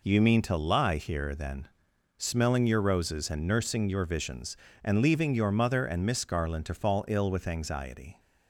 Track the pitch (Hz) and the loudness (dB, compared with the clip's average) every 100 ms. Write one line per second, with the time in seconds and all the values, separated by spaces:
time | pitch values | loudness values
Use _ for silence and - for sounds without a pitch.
0 | 95 104 110 113 - 85 78 113 123 78 | 4 6 6 4 2 -2 2 2 2 -2
1 | - 76 71 71 71 67 65 _ _ _ | -4 -4 -4 -6 -6 -8 -12 _ _ _
2 | _ _ - 120 120 123 120 110 98 92 | _ _ -4 2 2 4 4 4 4 2
3 | 85 78 - 76 82 113 113 117 104 95 | 0 -4 -4 -4 0 0 0 -2 0 -2
4 | 85 82 - 62 - - - - - 101 | -2 -4 -4 -10 -12 -14 -20 -8 0 2
5 | 147 156 156 120 104 104 120 131 127 87 | 4 2 0 2 2 2 2 0 -2 -2
6 | 98 123 - 87 82 80 80 87 107 98 | -2 -2 -2 -2 -2 -4 -6 -4 0 0
7 | - 104 98 92 92 82 78 73 67 62 | 0 0 0 -2 -4 -6 -6 -6 -8 -12
8 | 67 - _ _ | -16 -20 _ _